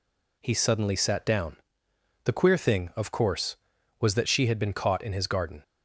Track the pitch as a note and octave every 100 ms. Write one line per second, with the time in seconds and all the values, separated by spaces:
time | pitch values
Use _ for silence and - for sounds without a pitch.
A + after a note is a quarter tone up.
0 | _ _ _ _ - A2 - A2 G#2 F#2+
1 | - G2+ - G#2+ D#2+ - _ _ _ _
2 | _ _ - - F#3 F3+ - G2 F2+ -
3 | G#2+ - A2 E2+ - - _ _ _ _
4 | A2 G2+ - - A#2+ A2 G#2 - G#2+ F#2
5 | - F#2+ F2+ F#2+ E2 D2+ _ _